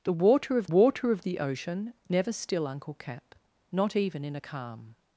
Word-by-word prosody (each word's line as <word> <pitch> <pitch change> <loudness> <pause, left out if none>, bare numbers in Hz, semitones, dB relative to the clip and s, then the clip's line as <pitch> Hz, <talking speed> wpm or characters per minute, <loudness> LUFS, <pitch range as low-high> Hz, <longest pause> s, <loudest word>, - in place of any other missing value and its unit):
"The 180 -3 -1
water 250 +6 +5
of 200 -9 -2
water 235 +6 +5
of 195 -5 -2
the 180 -4 -4
ocean 175 - -5
never 185 +5 +1
still, 185 -6 -3
Uncle 145 +2 -9
Cap? - - -14 0.4
not 200 +3 0
even 190 -8 -1
in 145 0 -8
a - - -7
calm?" 115 -6 -12
180 Hz, 185 wpm, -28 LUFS, 145-205 Hz, 0.4 s, water